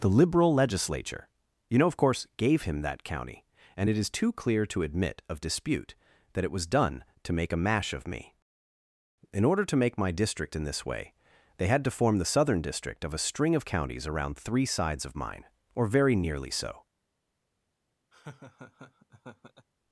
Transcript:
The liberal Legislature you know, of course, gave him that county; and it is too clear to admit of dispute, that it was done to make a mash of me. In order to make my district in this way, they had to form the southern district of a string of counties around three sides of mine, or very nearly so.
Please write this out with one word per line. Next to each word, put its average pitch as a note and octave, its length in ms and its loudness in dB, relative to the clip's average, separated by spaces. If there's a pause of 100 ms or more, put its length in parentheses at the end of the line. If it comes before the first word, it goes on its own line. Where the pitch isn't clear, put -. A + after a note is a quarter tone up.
The G2+ 80 4
liberal E3+ 440 6
Legislature G2+ 720 0 (420)
you A2+ 80 4
know, D3+ 100 6
of E3+ 80 0
course, C3 400 2
gave C#3+ 280 2
him D2 180 -2
that C#2+ 240 -6
county; B1 400 -8 (320)
and G2+ 120 2
it G#2+ 100 2
is G#2 120 0
too A3+ 220 0
clear A2 340 0
to F#2+ 160 -2
admit D#2+ 460 -2
of D2+ 140 -8
dispute, - 520 -4 (380)
that F#2 120 -2
it E2 60 -4
was E2+ 160 -4
done E2 380 0 (180)
to - 100 -6
make E2 200 0
a E2+ 80 0
mash G#2 340 0
of - 140 -8
me. - 260 -10 (1000)
In G2+ 120 2
order F#3+ 200 4
to E3+ 120 -2
make B2 200 2
my F#2+ 140 0
district E2+ 460 -2
in D#2 80 -2
this D2 200 -6
way, A1+ 300 -8 (440)
they F#2 100 0
had C3+ 160 2
to C3 80 0
form A2 260 2
the F2 80 0
southern C#3 340 2
district - 440 -8
of D2+ 100 -6
a D#2 80 -4
string D#3+ 320 0
of D3+ 120 0
counties C2+ 420 -4
around D2 300 -4
three B2+ 280 -2
sides D#2+ 400 -2
of C2+ 120 -12
mine, G#1 280 -8 (300)
or A#2+ 100 0
very C3 300 4
nearly D2+ 340 -2
so. - 360 -8 (3000)